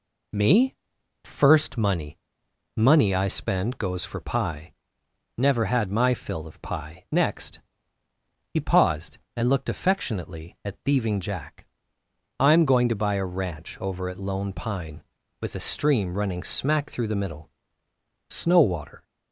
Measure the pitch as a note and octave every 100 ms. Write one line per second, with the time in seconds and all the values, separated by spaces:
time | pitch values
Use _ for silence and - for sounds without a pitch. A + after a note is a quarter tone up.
0 | _ _ _ G2+ G#2 G3+ C4 _ _ _
1 | _ _ - - C#3 D3+ - - G#2 F2+
2 | D2 - _ _ _ _ _ - A#2 D#3
3 | G#2 F#2 F#2+ - - F#2+ G2+ B2+ F#2+ F#2
4 | - F2+ - B2 F#2+ D2+ D#2+ _ _ _
5 | _ _ _ - C3+ A#2+ G2+ A#2+ G2 G#2
6 | B2+ B2 - E2+ D#2 - - E2 D2 D#2+
7 | _ E3+ C3+ - - - _ _ _ _
8 | _ _ _ _ _ D#3 - F3 G2+ D#2
9 | - - _ - B2 C3+ - G#2 - F#3+
10 | - G2 D#2+ E2 E2 _ G#2 - - C#3
11 | A2+ G2+ G2 F#2 - - _ _ _ _
12 | _ _ _ _ C#3 E3 C#3+ B2 A#2+ G#2
13 | G#2 G2+ F#2+ F2+ F#2 D#2 - - G2 F#2
14 | F#2 F#2 F#2+ F#2+ G2+ - A2+ G2 D#2+ D#2
15 | _ _ _ _ A2 F#2+ - - D3+ B2+
16 | F#2 F2+ G2+ F2+ - - C#3 D3+ C#3+ -
17 | A2 G2+ G2 D#2 - _ _ _ _ _
18 | _ _ _ - E3 F3+ A2 E2+ D2 -
19 | _ _ _